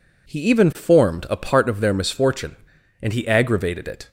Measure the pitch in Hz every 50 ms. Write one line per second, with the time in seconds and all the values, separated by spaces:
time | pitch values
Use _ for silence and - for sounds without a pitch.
0 | _ _ _ _ _ - - 151 147 214 247 226 202 160 - - - - 170 160
1 | 120 92 82 85 - - 110 - - - - 135 - 123 107 98 110 104 98 95
2 | 92 - - - 131 135 127 - - 76 - _ - _ _ _ _ _ _ _
3 | - 110 104 123 - 110 110 113 123 123 117 90 87 87 87 78 71 - - _
4 | - _